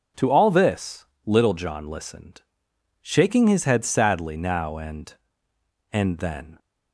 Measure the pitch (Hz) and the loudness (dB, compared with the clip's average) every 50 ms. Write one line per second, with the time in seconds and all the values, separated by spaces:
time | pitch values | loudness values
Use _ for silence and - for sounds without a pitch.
0 | _ _ _ - 135 127 135 156 208 220 170 170 - 135 - - - - - - | _ _ _ -2 0 2 4 4 4 4 4 4 4 2 0 -2 -12 -16 -16 -18
1 | _ _ _ _ _ 107 104 113 117 107 92 82 87 85 76 76 76 76 78 76 | _ _ _ _ _ 2 2 4 4 4 0 -2 -6 -8 -8 -8 -10 -10 -12 -12
2 | - - - 82 80 85 _ - _ _ _ _ _ _ _ _ _ _ _ _ | -12 -14 -18 -18 -20 -20 _ -20 _ _ _ _ _ _ _ _ _ _ _ _
3 | _ - - 147 170 208 - 247 240 214 202 180 - 143 123 117 - - - 135 | _ 0 2 2 2 4 4 4 4 4 4 2 2 2 0 0 0 -2 0 2
4 | 113 104 98 85 85 80 78 78 85 90 90 85 80 78 78 78 78 78 78 76 | 2 2 0 -2 -4 -8 -8 -6 -4 -2 -2 -2 -4 -6 -8 -8 -10 -10 -12 -12
5 | 73 - - _ _ _ _ _ _ _ _ _ _ _ _ _ _ _ - 107 | -14 -18 -20 _ _ _ _ _ _ _ _ _ _ _ _ _ _ _ -2 -2
6 | 101 95 87 82 92 85 78 71 76 78 80 _ _ _ _ _ _ _ | -2 -2 -2 -4 -6 -8 -8 -10 -14 -18 -20 _ _ _ _ _ _ _